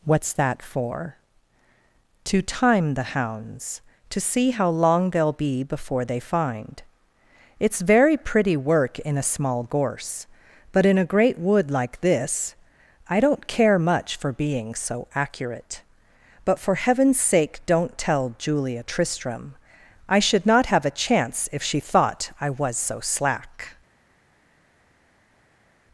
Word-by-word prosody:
"What's 155 -1 +1
that 135 -4 -1
for?" 135 +4 -7 1.1
"To 195 - +1
time 190 - +2
the 130 -1 -5
hounds; 115 -2 -6 0.3
to - - -4
see 250 +7 +2
how 215 -8 0
long 170 +2 +3
they'll 160 -4 +1
be 140 -3 -3
before 135 -2 -5
they 120 -1 -4
find. 125 -4 -4 0.8
It's 215 -1 0
very 245 - +6
pretty 210 - +1
work 145 -2 +1
in 150 -1 -4
a 140 - -2
small 130 -3 -1
gorse, 135 +1 -4 0.5
but 190 0 +4
in 195 -1 +5
a 190 - +3
great 210 +9 +3
wood 195 -1 +2
like 130 -1 -3
this 180 0 0 0.6
I - - +3
don't 280 0 +2
care 220 -4 +4
much 175 0 0
for 145 -2 -4
being 125 -5 -4
so 120 +1 -6
accurate. 140 -4 -6 0.6
But 190 - +1
for 195 - 0
heaven's 255 +5 +3
sake 165 -10 +3
don't 170 -1 +1
tell 135 -8 -2
Julia 135 -5 -3
Tristram; 110 - -4 0.6
I 195 - +5
should 205 -1 +3
not 235 +3 +6
have 170 -6 +2
a 140 0 -3
chance - - +1
if - - -6
she - - -1
thought - - +1
I 145 +1 -3
was 130 -3 -3
so - - -2
slack." - - -3
155 Hz, 140 wpm, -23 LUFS, 130-195 Hz, 1.1 s, very